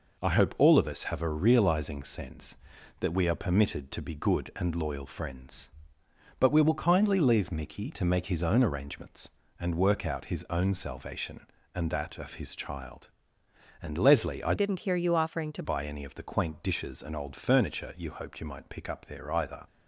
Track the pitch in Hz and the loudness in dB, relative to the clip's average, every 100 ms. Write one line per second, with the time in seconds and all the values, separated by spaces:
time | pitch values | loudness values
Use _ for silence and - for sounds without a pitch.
0 | _ _ 95 90 95 - 151 143 73 73 | _ _ 0 4 2 6 6 6 4 -4
1 | - 71 82 78 98 123 95 78 76 73 | -4 -2 -2 2 4 6 4 2 -2 -6
2 | - - 65 - - - - - - _ | -4 -4 -4 -8 -8 -8 -18 -20 -20 _
3 | 90 87 87 82 87 92 104 78 67 - | 0 2 2 0 2 4 4 0 -6 -8
4 | 73 76 104 82 65 - 87 85 78 71 | -6 -2 2 0 0 -4 -2 0 -2 -4
5 | 67 - 76 65 65 - - - - _ | -8 -8 -8 -8 -10 -10 -10 -12 -20 _
6 | _ _ - _ 131 151 151 156 170 180 | _ _ -20 _ 4 6 4 2 4 4
7 | 208 196 135 113 92 78 76 - 120 - | 4 4 4 4 2 -4 -4 -6 -8 -2
8 | 87 90 - 85 85 110 110 69 69 - | 2 2 0 0 2 4 2 0 -8 -10
9 | - - - _ _ _ 87 82 95 104 | -12 -12 -12 _ _ _ -4 2 2 2
10 | 80 69 - 82 - 87 95 92 69 65 | -2 -4 -4 -6 -2 0 2 0 -4 -6
11 | 71 69 - 67 - _ _ 90 82 78 | -10 -8 -8 -10 -18 _ _ -4 -2 -2
12 | 73 - 73 - 73 - - 69 65 - | -4 -8 -12 -8 -8 -8 -8 -8 -10 -16
13 | - _ _ _ _ _ - - 78 76 | -20 _ _ _ _ _ -20 -12 -6 2
14 | 117 139 80 69 - 92 - 190 - 180 | 6 6 4 -2 -2 0 0 -2 -2 -2
15 | 175 170 160 170 151 - 151 - 73 73 | 0 0 0 -4 -6 -6 -4 -4 -4 -6
16 | 71 - - - 87 78 92 80 71 67 | -8 -10 -4 -2 -2 -2 -4 -2 -4 -8
17 | 73 76 71 65 - 131 85 - - 85 | -6 -6 -6 -6 2 4 4 -4 -10 -8
18 | 82 - - - 80 69 - - - 73 | -8 -6 -12 -8 -10 -10 -10 -12 -8 -10
19 | - 71 69 82 76 71 - _ | -10 -12 -2 -2 -2 -8 -16 _